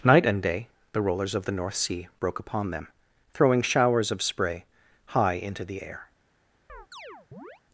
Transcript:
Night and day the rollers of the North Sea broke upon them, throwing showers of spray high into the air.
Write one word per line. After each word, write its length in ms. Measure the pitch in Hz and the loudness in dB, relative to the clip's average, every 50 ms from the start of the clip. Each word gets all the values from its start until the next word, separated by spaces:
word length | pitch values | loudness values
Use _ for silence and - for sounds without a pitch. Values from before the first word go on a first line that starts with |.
| - | 8
Night 220 | 123 135 170 180 | 8 8 8 6
and 160 | 120 101 98 | 4 0 0
day 280 | 92 90 85 98 117 _ _ _ _ _ - | 0 -2 -2 -4 -8 _ _ _ _ _ -4
the 80 | 107 | -2
rollers 340 | 104 98 87 95 98 95 98 | 0 0 0 -2 -2 -2 -4
of 100 | 101 92 | -4 -2
the 60 | - | -2
North 240 | 98 92 87 95 95 | -4 -4 -4 -6 -4
Sea 320 | - - - 92 87 90 - _ _ | -4 -4 -4 -4 -8 -8 -14 _ _
broke 200 | - 90 - - | -4 -4 -4 -6
upon 320 | - - - 107 101 95 | -10 -6 -4 -4 -2 -2
them, 160 | 85 78 - - _ _ _ _ _ _ _ _ _ | -6 -6 -8 -12 _ _ _ _ _ _ _ _ _
throwing 280 | - 156 131 127 123 | 4 4 6 6 4
showers 500 | 117 - - 143 123 123 120 117 107 - | 2 2 4 4 4 4 4 2 0 0
of 100 | 110 92 | -2 -4
spray 420 | - - - - 98 87 85 87 - _ _ _ _ _ _ _ _ | -4 -6 -2 -2 -2 -2 -2 -8 -12 _ _ _ _ _ _ _ _
high 280 | - - 127 107 92 90 | -2 0 2 2 2 0
into 300 | 90 95 101 98 - 98 | -2 -6 -8 -8 -8 -8
the 180 | 92 98 92 | -10 -8 -10
air. 260 | 82 80 80 - - _ _ _ _ _ _ _ _ _ _ _ _ _ - 440 415 _ - 960 762 508 359 247 196 _ 240 220 285 440 605 698 _ _ | -10 -12 -14 -14 -16 _ _ _ _ _ _ _ _ _ _ _ _ _ -20 -20 -20 _ -20 -20 -18 -18 -20 -20 -20 _ -20 -18 -18 -18 -20 _ _ _